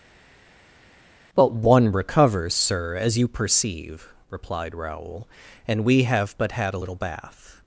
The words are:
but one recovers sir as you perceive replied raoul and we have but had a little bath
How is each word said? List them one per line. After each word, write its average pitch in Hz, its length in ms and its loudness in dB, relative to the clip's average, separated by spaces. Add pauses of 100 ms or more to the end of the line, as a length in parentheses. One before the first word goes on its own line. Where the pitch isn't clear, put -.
(1300)
but 123 200 4
one 113 380 6
recovers 95 640 2
sir 87 420 -2
as 110 220 0
you 123 80 2
perceive 85 840 -4 (200)
replied 82 460 -8
raoul 80 540 -12 (360)
and 110 160 -2
we 127 220 4
have 117 320 -2
but 107 160 -4
had 98 220 -4
a 92 100 -8
little 92 160 -10
bath - 600 -12 (120)